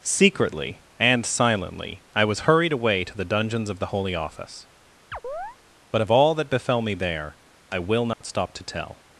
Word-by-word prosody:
Secretly 195 -1 +2 0.2
and 120 0 +5
silently 110 -7 -1
I 105 0 +5
was 105 -1 -2
hurried 160 +3 +4
away 115 -8 +1
to 90 - -13
the 95 -3 -5
dungeons 110 +3 -1
of 95 -4 -7
the 95 - -4
Holy 95 -2 -3
Office, 80 -1 -9 1.2
but 110 - +1
of 110 - -2
all 145 +7 +6
that 155 -3 -4
befell 125 -1 0
me 110 -2 -2
there 80 -5 -5 0.3
I 95 - -2
will 110 +7 0
not 115 -1 -5
stop - - -4
to - - -11
tell. - - -9
110 Hz, 175 wpm, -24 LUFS, 95-120 Hz, 1.2 s, all